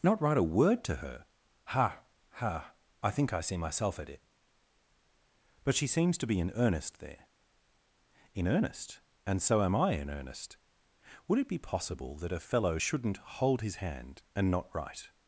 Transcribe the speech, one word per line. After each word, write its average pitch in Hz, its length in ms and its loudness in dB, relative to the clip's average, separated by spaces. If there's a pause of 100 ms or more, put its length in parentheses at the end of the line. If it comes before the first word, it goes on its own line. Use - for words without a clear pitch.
"Not 202 180 4
write 151 160 4
a 104 60 6
word 131 420 4
to 80 100 0
her! 65 320 -10 (380)
Ha, 123 340 0 (320)
ha! 87 420 -6 (300)
I 107 80 2
think 143 220 0
I 85 80 -2
see 92 160 -4
myself 85 420 -4
at 76 100 -10
it!" 71 140 -18 (1400)
"But 135 120 2
she - 120 0
seems 165 300 2
to 120 100 -4
be 104 120 2
in 85 120 0
earnest 110 480 0
there." - 280 -16 (1040)
"In 87 140 0
earnest! - 520 -2 (260)
And 95 160 0
so 110 200 4
am 95 140 2
I 165 180 2
in 71 160 -4
earnest. 69 480 -10 (680)
Would 208 120 2
it 277 80 -2
be 180 100 -6
possible 67 600 -6
that 85 140 -6
a 87 80 -4
fellow 85 400 2
shouldn't 117 400 0
hold 131 440 0
his 107 160 -4
hand 69 460 -8 (120)
and 95 160 4
not 90 240 0
write? - 360 -8 (160)